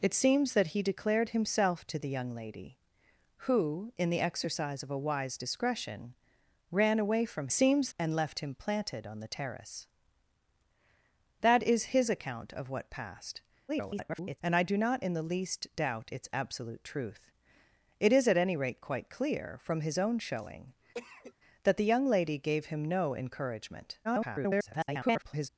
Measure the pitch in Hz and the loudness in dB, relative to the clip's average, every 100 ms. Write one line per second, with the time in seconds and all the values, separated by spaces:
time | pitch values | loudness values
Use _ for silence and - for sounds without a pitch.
0 | 196 - 262 277 269 214 170 208 196 190 | 0 4 4 6 4 4 2 2 0 0
1 | 214 220 233 226 214 - 190 175 - 151 | 0 2 2 0 0 4 4 2 -6 -6
2 | 139 131 123 117 110 101 - - _ _ | -4 -2 -4 -6 -8 -10 -14 -16 _ _
3 | _ _ _ _ - 247 151 156 220 - | _ _ _ _ 2 4 4 -2 -8 -2
4 | 175 170 170 - 165 - 147 139 135 139 | 2 2 0 0 -4 -2 -4 -4 -4 -2
5 | 147 143 135 - 123 - 247 240 - 107 | 0 -2 -2 -6 -6 -2 -2 -2 -6 -8
6 | 120 - _ _ _ _ _ 180 214 220 | -10 -16 _ _ _ _ _ 2 4 4
7 | 202 226 233 - 135 - 262 285 262 - | 2 2 0 -4 -4 4 6 6 2 0
8 | 165 160 156 - 147 131 - 208 208 120 | 0 2 -2 -4 -8 -6 -2 -2 -2 -8
9 | 104 107 110 - 139 92 - - - _ | -8 -10 -8 -6 -6 -8 -12 -16 -16 _
10 | _ _ _ _ _ _ _ _ _ _ | _ _ _ _ _ _ _ _ _ _
11 | _ _ _ _ 220 240 226 233 - 262 | _ _ _ _ 6 6 6 2 4 2
12 | 233 196 - 117 107 - 127 131 - - | 4 0 -4 -8 -8 -8 -6 -6 -6 -10
13 | 107 - - - _ _ - 294 - 202 | -10 -10 -14 -16 _ _ -4 -4 -2 -6
14 | - - 185 143 175 175 180 202 226 262 | -6 -8 -6 -4 2 2 2 2 2 0
15 | 185 170 160 180 185 - - - 147 113 | -2 -2 -2 -4 -4 -8 -8 -2 -2 -2
16 | - 127 - 127 135 - 117 117 - 147 | -6 -10 -6 -6 -6 -6 -8 -10 -8 -6
17 | 117 101 _ _ _ _ _ _ _ _ | -6 -8 _ _ _ _ _ _ _ _
18 | 208 262 240 175 180 165 127 - - 127 | 6 6 6 4 4 0 -2 -4 -6 -6
19 | - - 285 190 - - - 165 151 151 | -6 -4 -2 -2 -6 -10 -4 -2 0 0
20 | 208 233 - 117 104 - - _ _ 240 | 0 -2 -4 -6 -6 -14 -18 _ _ -12
21 | - - - _ _ _ 202 196 208 240 | -12 -20 -20 _ _ _ 0 2 4 4
22 | 277 202 160 147 151 151 - 151 151 185 | 4 4 2 -2 0 0 0 -4 0 0
23 | 156 117 127 - 135 110 - - - - | 0 -2 -6 -6 -6 -6 -10 -14 -14 -8
24 | 226 247 - 196 196 196 - 160 - 139 | -4 -2 -2 -2 0 0 -2 -6 -4 -2
25 | 123 226 - 147 139 | 0 0 -2 -6 -6